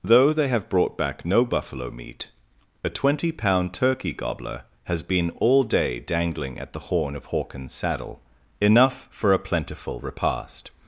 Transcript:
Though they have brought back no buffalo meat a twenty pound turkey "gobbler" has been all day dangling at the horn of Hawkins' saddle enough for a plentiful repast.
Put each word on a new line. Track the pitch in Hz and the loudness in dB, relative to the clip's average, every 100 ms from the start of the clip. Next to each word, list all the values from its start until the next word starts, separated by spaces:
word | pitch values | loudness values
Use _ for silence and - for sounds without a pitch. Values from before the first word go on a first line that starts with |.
Though | 92 120 139 | 6 6 6
they | 156 139 | 2 0
have | 120 - | 0 2
brought | 92 87 - | 2 2 0
back | 73 - | -4 -4
no | 85 104 | 0 2
buffalo | 123 80 - 67 62 | 2 -2 -4 -10 -8
meat | 57 58 58 - _ _ _ _ _ | -10 -14 -14 -14 _ _ _ _ _
a | 87 | -6
twenty | - 139 147 170 | 0 0 0 -4
pound | - 107 92 90 | -2 0 2 0
turkey | - 127 131 85 | 0 0 0 -6
"gobbler" | - 58 57 57 57 - _ | -6 -6 -6 -8 -8 -12 _
has | - 85 | -4 -4
been | 82 90 85 - | 0 0 0 0
all | 113 135 | 4 4
day | 120 95 73 62 | 4 0 0 -4
dangling | 65 85 85 76 67 62 | -4 -2 0 -2 -6 -8
at | 69 | -10
the | - | -10
horn | - 87 71 | -2 -2 -2
of | 71 | -6
Hawkins' | - 80 71 67 65 | -4 -4 -4 -10 -6
saddle | - 87 69 55 57 _ _ _ _ | -4 -2 -4 -6 -12 _ _ _ _
enough | 104 113 131 - - | 4 6 6 2 -20
for | - 104 | -2 2
a | 95 | 2
plentiful | - 85 78 76 - 62 | 0 -4 -4 -8 -8 -8
repast. | 67 - 82 62 53 - - _ | -8 -2 -2 -2 -8 -12 -14 _